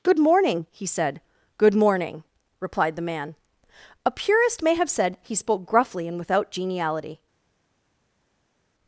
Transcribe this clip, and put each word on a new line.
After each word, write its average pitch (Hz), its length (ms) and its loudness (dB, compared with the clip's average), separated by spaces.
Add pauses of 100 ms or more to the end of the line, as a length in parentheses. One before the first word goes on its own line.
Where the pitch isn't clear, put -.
"Good 359 160 4
morning," 302 520 2
he - 140 -12
said. 160 360 -2 (360)
"Good 214 160 4
morning," 196 500 2 (360)
replied 165 360 -2
the 170 60 -8
man. 160 340 -8 (680)
A 247 60 2
purist 453 500 0
may 320 140 2
have 330 140 -2
said 180 340 -2
he 226 120 -10
spoke 190 300 -2
gruffly 185 420 0
and 175 100 -6
without 185 340 -2
geniality. 160 720 -6 (1700)